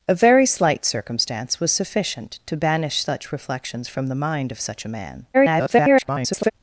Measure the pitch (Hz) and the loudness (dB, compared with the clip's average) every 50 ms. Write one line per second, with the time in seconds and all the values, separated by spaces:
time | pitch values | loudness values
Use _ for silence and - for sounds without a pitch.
0 | _ - 185 175 233 233 254 269 269 247 - - 180 156 147 - - - - 113 | _ 0 2 4 6 8 8 8 6 4 2 2 2 2 2 0 -2 -4 -4 -4
1 | - - 120 117 - - 123 110 120 123 - - 170 165 - - 190 - - 214 | -6 -4 -4 -4 -2 -2 -4 -6 -4 -6 -4 -4 -2 -2 -2 -2 -4 -2 -2 -2
2 | 185 - - - - - - - _ - 160 151 165 156 156 165 160 143 - - | -2 -2 -6 -8 -12 -14 -16 -18 _ -8 -4 -2 0 0 0 0 -2 -2 -4 -4
3 | - - 139 - - - - 139 - - 131 127 - - - 120 120 - - 135 | -4 -4 -6 -6 -6 -8 -10 -8 -6 -6 -8 -6 -6 -8 -10 -10 -10 -8 -6 -4
4 | 135 131 131 135 147 156 160 147 135 120 113 - - - 107 - - 110 113 110 | -4 -4 -2 -2 -2 -2 -2 -2 -4 -6 -6 -8 -8 -8 -8 -8 -10 -10 -8 -8
5 | 95 71 65 69 - _ - 262 269 - 156 165 - - - 240 - 277 277 262 | -10 -10 -12 -16 -18 _ 2 4 4 4 4 0 0 4 4 4 6 6 4 4
6 | - - 139 143 123 - - - - 220 _ _ | 4 0 -4 -2 -2 -4 -4 0 -2 -2 _ _